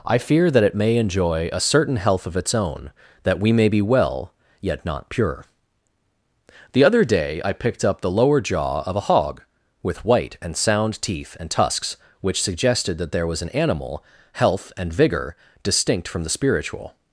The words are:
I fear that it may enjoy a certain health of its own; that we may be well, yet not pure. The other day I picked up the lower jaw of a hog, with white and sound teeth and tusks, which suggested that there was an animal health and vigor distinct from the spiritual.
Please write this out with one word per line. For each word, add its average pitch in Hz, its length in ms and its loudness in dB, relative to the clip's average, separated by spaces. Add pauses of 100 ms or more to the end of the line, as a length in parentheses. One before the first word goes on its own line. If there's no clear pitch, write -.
I 113 120 2
fear 160 320 4
that 123 140 6
it 104 120 2
may 107 220 2
enjoy 87 540 0
a 92 80 -6
certain 147 380 2
health 95 280 0
of 87 120 -6
its - 180 -4
own; 92 360 -4 (320)
that 92 160 0
we 107 140 2
may 110 160 4
be 104 140 2
well, 92 500 0 (260)
yet 82 240 -6
not 76 280 -8
pure. 92 340 -2 (1300)
The 127 100 6
other 220 220 6
day 80 400 0
I 98 80 -2
picked - 320 -4
up 98 160 0
the 95 80 -2
lower 123 320 2
jaw 73 460 -2
of 92 80 -6
a 104 120 -4
hog, 80 340 2 (420)
with - 220 -4
white 101 360 0
and 82 160 -8
sound 107 460 0
teeth 76 340 -8
and 85 140 -10
tusks, - 460 -2 (240)
which 95 220 -2
suggested 101 540 -2
that 85 140 -6
there 85 160 -2
was 82 140 -4
an 85 80 -8
animal 78 560 -4 (280)
health 95 440 0
and 87 160 -6
vigor 85 420 0 (280)
distinct 101 440 -2
from - 160 -6
the 80 60 -4
spiritual. - 680 -2 (180)